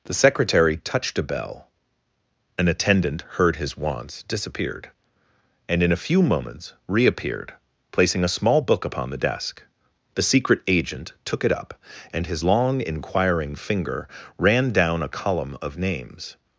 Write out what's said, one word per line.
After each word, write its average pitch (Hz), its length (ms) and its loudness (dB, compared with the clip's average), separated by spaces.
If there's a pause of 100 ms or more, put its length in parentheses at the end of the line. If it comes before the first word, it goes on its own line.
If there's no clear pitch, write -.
The - 100 -6
secretary 90 600 4
touched - 420 -4
a 87 40 -2
bell; 65 440 -6 (880)
an 90 100 4
attendant 85 540 2 (160)
heard 85 200 4
his 78 200 -6
wants, 69 460 -6
disappeared, 87 640 -8 (800)
and 87 140 2
in 85 80 4
a 82 140 0
few 185 180 4
moments 69 500 -2 (140)
reappeared, 90 680 0 (380)
placing 90 320 2
a 87 120 0
small 127 260 2
book 120 260 2
upon 65 240 -6
the 67 140 -6
desk. - 400 -6 (500)
The 95 80 -2
secret - 460 2
agent 80 460 -2 (120)
took - 180 -4
it 113 80 2
up, - 280 -6 (340)
and 82 140 -2
his 80 180 -4
long, 123 380 2
inquiring 80 760 -2
finger 80 540 -4 (280)
ran 120 340 4
down 85 300 2
a 71 60 -2
column 69 540 -2
of 73 160 -6
names. 69 580 -6 (240)